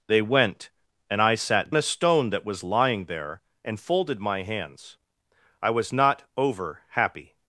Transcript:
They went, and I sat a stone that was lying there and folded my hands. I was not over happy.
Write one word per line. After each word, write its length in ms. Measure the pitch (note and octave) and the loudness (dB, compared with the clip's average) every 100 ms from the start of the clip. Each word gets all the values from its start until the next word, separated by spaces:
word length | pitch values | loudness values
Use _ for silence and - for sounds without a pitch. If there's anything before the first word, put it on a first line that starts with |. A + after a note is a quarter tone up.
| - | 2
They 160 | A2 | 0
went, 480 | G#2+ C3+ A2 - - _ _ _ _ | 4 4 4 0 -20 _ _ _ _
and 100 | G2+ | 2
I 140 | A2 | 2
sat 360 | A2+ - G#2 - | 2 2 0 2
a 60 | D3+ | -2
stone 480 | D3 - E3+ E3 A#2+ | -2 0 2 2 2
that 160 | G2 | -2
was 180 | G#2 F#2+ | -4 -8
lying 440 | F2+ G#2+ C3 G#2+ F2 | -2 0 0 0 -6
there 340 | E2 D2 D#2 _ _ | -8 -10 -14 _ _
and 180 | A#2 A2 | -10 -10
folded 380 | - F3+ E3 A2+ | -2 -2 -2 -6
my 240 | G#2 G2 | -4 -6
hands. 540 | F#2+ G#2+ D#2 C2+ - - _ _ _ _ _ _ | -6 -8 -10 -14 -20 -20 _ _ _ _ _ _
I 80 | G#2+ | -2
was 200 | A2+ - | 0 -2
not 340 | C3 C#3 - _ - | 2 2 2 _ -2
over 460 | C#3 G2 E2+ D2 _ | -2 -2 -8 -10 _
happy. 440 | - G#2 D#2+ C2+ _ | -2 -2 -2 -20 _